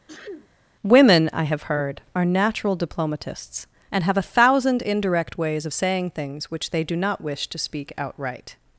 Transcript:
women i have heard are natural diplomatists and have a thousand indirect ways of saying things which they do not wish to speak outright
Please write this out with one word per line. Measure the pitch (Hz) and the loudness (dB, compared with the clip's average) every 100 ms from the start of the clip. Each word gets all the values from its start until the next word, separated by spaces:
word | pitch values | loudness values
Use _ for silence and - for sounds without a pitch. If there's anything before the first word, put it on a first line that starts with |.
| _ - - 330 _ _ _ _ | _ -18 -16 -16 _ _ _ _
women | 196 254 262 170 160 | 6 8 10 8 4
i | 170 | 0
have | 151 151 | -2 -4
heard | - 147 139 139 _ | -2 -2 -2 -6 _
are | 180 | -2
natural | 175 185 214 - 208 | 0 2 0 0 -2
diplomatists | 180 170 - 160 151 - - - - - _ _ | -2 -4 -2 -4 -4 -8 -14 -14 -16 -16 _ _
and | 202 | -2
have | 170 190 | 0 0
a | |
thousand | 190 - 240 269 254 247 | 0 4 6 6 2 0
indirect | - 208 196 170 160 - | 0 0 2 0 -2 -4
ways | 156 156 | -2 -2
of | 151 | -4
saying | - 185 185 180 | -4 -2 -2 -4
things | - 143 147 - | -6 -8 -10 -10
which | 165 - | -8 -4
they | 160 | -4
do | 160 170 | -2 -2
not | 196 196 | -2 -4
wish | 156 139 - | -6 -6 -8
to | 160 | -8
speak | - 147 143 - | -8 -8 -10 -8
outright | 139 - 135 123 - - _ | -10 -6 -8 -8 -18 -20 _